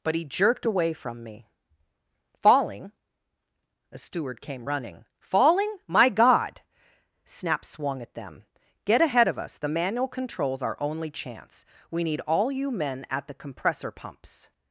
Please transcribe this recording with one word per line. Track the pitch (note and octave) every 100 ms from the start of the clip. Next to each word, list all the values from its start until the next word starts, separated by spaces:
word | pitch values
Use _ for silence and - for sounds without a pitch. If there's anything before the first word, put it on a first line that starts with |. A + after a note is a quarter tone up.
But | D#3+
he | E3
jerked | D3+ - G3+ B3+
away | A#3 F#3+ E3
from | D#3+ B2 A#2+
me. | A2+ G#2+ A2 _ _ _ _ _ _ _ _ _
"Falling?" | G#3 C4 E3+ G2+ F#3 _ _ _ _ _ _ _ _ _ _
A | C3
steward | - F3+ C#3 A#2+
came | - C3 A#2+
running. | C#3+ A#2 E2+ _ _
"Falling? | _ F#3+ C4+ F4+ G#4 G4+ -
My | F3 B3+
God!" | G3 A#3+ F#3+ F2+ - _ _ _ _ _ _ -
Snap | - E3+ D#3 -
swung | - C#3+ C3+
at | A#2
them. | - G2 D#2+ _ _ _ _
"Get | - A#3+
ahead | D#4 B3 A3
of | A#2+
us! | D2+ -
The | D3
manual | D#3+ F3+ A#3 C4
controls | - B3+ - C#3 C3
our | B2 -
only | D3 D#3+ D#3+
chance | - C3+ A2 - - - _ _
we | E3+
need | E3 D3+
all | - E3 B3
you | C4+ C#4
men | A3+ D3 A#2+ -
at | C3+ -
the |
compressor | - C#3+ B2+ F3 - A#2
pumps!" | - G#2 - - - - _ _